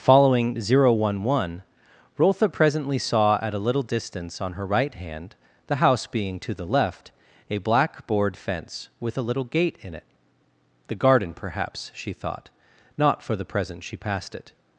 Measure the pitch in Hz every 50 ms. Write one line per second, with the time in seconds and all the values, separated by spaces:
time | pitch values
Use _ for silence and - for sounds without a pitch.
0 | - - 131 139 139 135 127 123 117 117 117 117 107 92 127 139 139 127 117 110
1 | 107 104 101 98 98 117 143 131 95 85 85 92 - _ _ _ _ _ _ _
2 | _ _ _ - 156 190 190 - 220 185 - - 156 151 139 156 143 135 143 123
3 | - - - 110 107 104 107 - - 110 101 101 101 117 123 139 127 - 123 113
4 | - - - 95 85 85 - - 101 92 90 90 98 92 98 113 139 147 - -
5 | 90 82 78 78 82 95 - _ _ _ _ _ _ _ 147 127 165 147 131 113
6 | - - - 113 101 95 92 90 - - 104 - 87 85 113 139 117 92 - -
7 | _ - _ _ _ _ _ _ _ _ 107 101 98 110 110 123 151 160 - -
8 | - - 110 104 101 101 92 - - - 92 82 78 - - - - - _ _
9 | 117 117 - 139 120 110 123 135 131 120 - 160 175 170 - - - 95 80 76
10 | _ _ _ _ _ _ _ _ _ _ _ _ _ _ _ _ _ - 117 92
11 | - 131 135 123 104 85 85 - - 92 90 104 92 - - - - - - -
12 | - 107 92 _ - 85 - - _ - _ _ _ _ _ _ _ _ _ -
13 | 147 147 - - - - 113 92 92 - - 104 92 85 85 85 - - - 98
14 | - 110 101 95 - - - - - - _ _ _ _ _